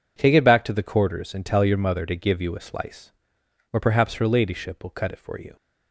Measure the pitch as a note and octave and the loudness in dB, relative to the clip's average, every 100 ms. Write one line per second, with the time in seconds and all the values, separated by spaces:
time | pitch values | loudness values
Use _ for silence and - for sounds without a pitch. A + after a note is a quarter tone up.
0 | _ - C#3 D3+ B2 A#2+ - G#2 - A2 | _ 0 4 6 6 4 2 -4 0 0
1 | G2 F2 F2+ F#2+ F#2 G#2 G2+ G2 G2 F2 | 0 -2 -10 -10 0 2 4 2 0 -2
2 | E2 F2 G2+ F2+ F2 - - - - - | -4 -2 0 0 -4 -8 -12 -10 -10 -12
3 | - _ _ _ _ _ _ A2+ A#2+ A2 | -20 _ _ _ _ _ _ -2 0 2
4 | A2+ - A2+ A#2+ G2+ F2 - F2 F2+ - | 0 0 0 0 0 -4 -12 -12 -14 -8
5 | G2 - - - - - _ _ _ | -8 -8 -14 -14 -14 -20 _ _ _